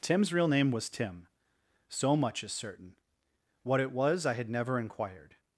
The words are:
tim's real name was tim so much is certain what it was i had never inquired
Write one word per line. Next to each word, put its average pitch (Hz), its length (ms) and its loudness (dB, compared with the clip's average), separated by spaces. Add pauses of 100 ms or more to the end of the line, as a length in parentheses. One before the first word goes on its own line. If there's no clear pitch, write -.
tim's 185 320 2
real 175 140 4
name 139 240 4
was 113 180 -4
tim 90 380 -6 (600)
so 139 260 2
much 135 260 0
is 104 120 -10
certain 92 400 -12 (680)
what 131 180 2
it 131 100 -2
was 147 340 0
i 131 80 2
had 117 160 -4
never 120 300 0
inquired 98 560 -8 (220)